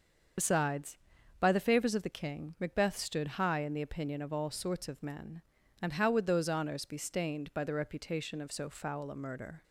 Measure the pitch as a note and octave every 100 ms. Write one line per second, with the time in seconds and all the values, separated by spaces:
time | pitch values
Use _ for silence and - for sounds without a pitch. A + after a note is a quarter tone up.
0 | _ _ _ - - E3+ D3 C#3+ D3 -
1 | _ - - - F#3 F#3+ A#3 A#3 A#3 G#3
2 | F3 - D3+ D3 D#3 E3+ F3 - G3+ -
3 | - D#3+ D3 - F#3 D#3 D3 D3+ D3 -
4 | D3 D3 D3 D3+ D3+ - F3+ F3+ - C3+
5 | D3 C#3+ - E3 _ _ _ _ F3 D3+
6 | A3 A#3 F#3 F3 E3 D#3+ D3+ D3 - D3+
7 | - F#3 E3 D3+ D3 - D3 D3+ D3 D3+
8 | - E3 - D#3 C#3+ - D3 - D3+ C#3+
9 | C#3+ C#3 C3+ B2+ G#2+ D#3+ _